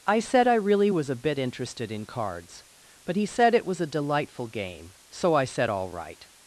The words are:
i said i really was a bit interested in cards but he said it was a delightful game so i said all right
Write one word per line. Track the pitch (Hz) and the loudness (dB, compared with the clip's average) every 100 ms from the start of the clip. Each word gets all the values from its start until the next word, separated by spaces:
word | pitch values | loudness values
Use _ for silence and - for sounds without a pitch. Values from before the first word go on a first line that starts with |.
| - | 2
i | 220 | 0
said | 220 254 247 | 4 4 6
i | |
really | 233 196 202 202 | 4 4 4 4
was | 180 143 | 2 0
a | 123 | -2
bit | 151 143 | -2 -2
interested | 127 - 123 - 110 | -4 -4 -10 -6 -8
in | 107 107 | -8 -8
cards | 123 104 87 87 - - - - - | -6 -6 -6 -14 -20 -20 -20 -20 -14
but | - 180 | -4 -2
he | 208 | -2
said | - 233 | 4 4
it | 226 160 | 4 0
was | 180 | -4
a | 165 | -2
delightful | 156 143 147 147 - 117 | -2 0 -2 -2 -8 -10
game | 113 92 82 85 - - | -8 -10 -12 -20 -20 -20
so | - 185 | -2 2
i | 151 | 2
said | 131 - 117 | 0 -2 -2
all | 98 92 | -2 -4
right | 85 80 85 - _ | -8 -12 -16 -20 _